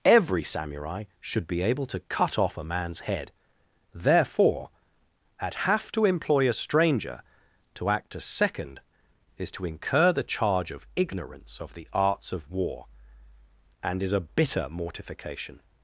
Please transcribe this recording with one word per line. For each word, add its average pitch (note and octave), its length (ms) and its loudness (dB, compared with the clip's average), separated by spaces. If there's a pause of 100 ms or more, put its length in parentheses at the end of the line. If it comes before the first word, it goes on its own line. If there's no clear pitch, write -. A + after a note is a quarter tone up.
Every D#3+ 400 6
Samurai D#2 600 -6 (160)
should - 280 -2
be F2 140 0
able B2+ 260 0
to - 120 -6
cut - 400 0
off F#2+ 180 2
a D#2 60 -8
man's E2+ 380 -4
head: E2 300 -4 (640)
therefore, A2+ 760 4 (680)
at F#2 160 -4
have - 360 -2
to A3 140 2
employ D3+ 440 4
a A#2 40 0
stranger D3+ 680 0 (540)
to F2+ 140 -2
act - 260 -2
as - 100 -6
second D#2 540 -2 (580)
is F#2 140 -4
to F#2 140 -6
incur C#3 460 2
the D3+ 120 -2
charge F#2+ 480 0
of D2 140 -12 (100)
ignorance E2+ 640 -6
of D#2+ 140 -12
the E2 180 -12
arts G2 400 0
of E2 180 -6
war, E2 360 -4 (960)
and F#2 200 -2
is F#2+ 100 0
a G2+ 80 2
bitter F2 500 -2
mortification. D#2+ 920 -10 (240)